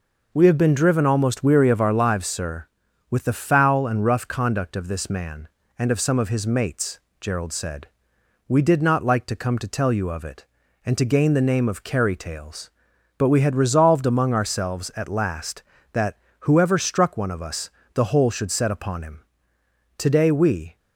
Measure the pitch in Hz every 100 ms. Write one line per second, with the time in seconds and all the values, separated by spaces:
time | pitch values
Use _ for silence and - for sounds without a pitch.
0 | _ _ _ 143 180 156 165 139 170 160
1 | 143 139 135 - 139 147 131 110 107 110
2 | 117 104 92 - 87 82 - _ _ _
3 | _ 123 - 117 - 143 139 139 127 110
4 | 110 120 - - 123 104 87 98 90 98
5 | - 95 85 76 78 _ _ - 120 113
6 | - 131 101 117 104 123 101 - - -
7 | _ _ - 90 87 - 87 73 - _
8 | _ _ _ _ _ 131 143 170 160 160
9 | 123 123 - 117 123 120 101 - 131 110
10 | 90 82 78 71 _ _ _ _ - 123
11 | 123 139 151 143 131 131 120 95 - 131
12 | 113 90 87 78 76 - - _ _ _
13 | _ _ 135 143 143 131 131 147 160 156
14 | 131 123 127 117 101 - 92 90 87 -
15 | 101 104 101 80 - - _ _ _ 117
16 | 104 - _ _ - 156 180 190 - -
17 | 180 - 98 85 82 - - _ _ -
18 | 113 147 127 - 101 - 113 104 - 85
19 | 78 78 _ _ _ _ _ _ _ -
20 | 143 151 160 143 170 90 82 _ _